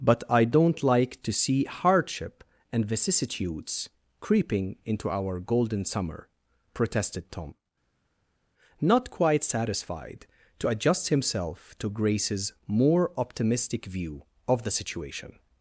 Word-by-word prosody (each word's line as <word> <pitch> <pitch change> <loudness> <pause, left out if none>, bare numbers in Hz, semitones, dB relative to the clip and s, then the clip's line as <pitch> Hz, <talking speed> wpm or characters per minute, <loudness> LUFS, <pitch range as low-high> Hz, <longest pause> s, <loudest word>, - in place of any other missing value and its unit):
"But 120 -1 +4
I 120 -1 +6
don't 160 +7 +4
like 125 -2 +3
to 110 - -3
see 135 +6 +2
hardship 180 -3 +1 0.3
and 115 -2 0
vicissitudes 110 - -1 0.3
creeping 105 - 0
into 110 -1 -3
our 95 -2 -3
Golden 110 0 0
Summer," 90 -7 -5 0.5
protested - - -2
Tom, - - -11 1.3
not 245 +3 +4
quite 155 -4 +3
satisfied 115 -6 -4 0.3
to - - 0
adjust 120 +11 +2
himself 110 - -1
to 105 - -3
Grace's 105 -1 0
more 145 - +4
optimistic 120 -2 -1
view 85 -7 -8 0.2
of 125 -1 +2
the 110 - -3
situation. - - -5
115 Hz, 115 wpm, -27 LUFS, 100-135 Hz, 1.3 s, I